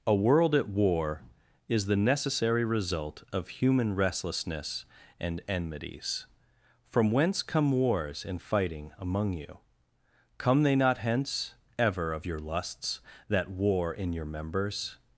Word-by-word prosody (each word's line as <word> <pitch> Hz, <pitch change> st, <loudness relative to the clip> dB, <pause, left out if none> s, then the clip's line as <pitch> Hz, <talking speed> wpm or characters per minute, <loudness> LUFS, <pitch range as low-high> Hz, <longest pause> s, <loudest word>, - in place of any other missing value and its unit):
A 105 Hz, -, +6 dB
world 145 Hz, +10 st, +5 dB
at 145 Hz, -, +3 dB
war 85 Hz, -7 st, +1 dB, 0.5 s
is 110 Hz, -4 st, +1 dB
the 105 Hz, +1 st, +2 dB
necessary 120 Hz, 0 st, +2 dB
result 90 Hz, -9 st, -2 dB
of 95 Hz, -1 st, -4 dB
human 125 Hz, -2 st, +2 dB
restlessness 90 Hz, -4 st, -2 dB, 0.3 s
and 85 Hz, -1 st, -4 dB
enmities. 85 Hz, -6 st, -4 dB, 0.6 s
"From 110 Hz, -3 st, +3 dB
whence 160 Hz, -, +3 dB
come 150 Hz, -4 st, +2 dB
wars 95 Hz, -, +1 dB
and 90 Hz, -3 st, -6 dB
fighting 80 Hz, -8 st, -2 dB
among 95 Hz, +2 st, -1 dB
you? 75 Hz, -4 st, -10 dB, 0.8 s
Come 130 Hz, +4 st, +5 dB
they 140 Hz, -2 st, +5 dB
not 130 Hz, -1 st, +5 dB
hence, 125 Hz, +1 st, -1 dB, 0.2 s
ever 90 Hz, -9 st, +1 dB
of 80 Hz, +2 st, -7 dB
your 85 Hz, -3 st, -4 dB
lusts, 85 Hz, +3 st, -4 dB, 0.3 s
that 95 Hz, -, 0 dB
war 95 Hz, -3 st, +1 dB
in 90 Hz, -3 st, -4 dB
your 80 Hz, -2 st, -5 dB
members?" 80 Hz, +7 st, -4 dB
100 Hz, 135 wpm, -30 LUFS, 85-120 Hz, 0.8 s, A